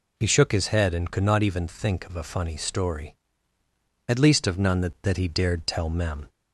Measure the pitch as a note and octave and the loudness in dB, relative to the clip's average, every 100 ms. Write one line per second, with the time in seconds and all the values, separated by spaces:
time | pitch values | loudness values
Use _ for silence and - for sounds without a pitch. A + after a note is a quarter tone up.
0 | _ _ A2 - C#3+ G2+ - G#2+ G2 E2+ | _ _ 2 4 4 2 0 2 2 0
1 | F2 - G2 G#2+ G#2 F2+ E2+ - G#2+ F#2 | -2 0 2 2 2 -2 -6 -4 -2 -2
2 | - F2 E2 F#2+ E2+ D2+ - G2+ F2+ D#2 | -4 -10 -6 -4 -4 -6 -6 -2 -4 -4
3 | D#2 _ _ _ _ _ _ _ _ _ | -10 _ _ _ _ _ _ _ _ _
4 | - A#2+ D3+ D3 G#2 F2+ G2 F2+ F2+ - | -4 4 4 4 0 0 2 2 0 -4
5 | G2+ F#2+ F#2 D#2+ F2+ F2 - - E2 E2 | -4 -2 -2 0 0 0 -4 -4 -2 -2
6 | E2+ D2 D2 _ _ | -2 -6 -12 _ _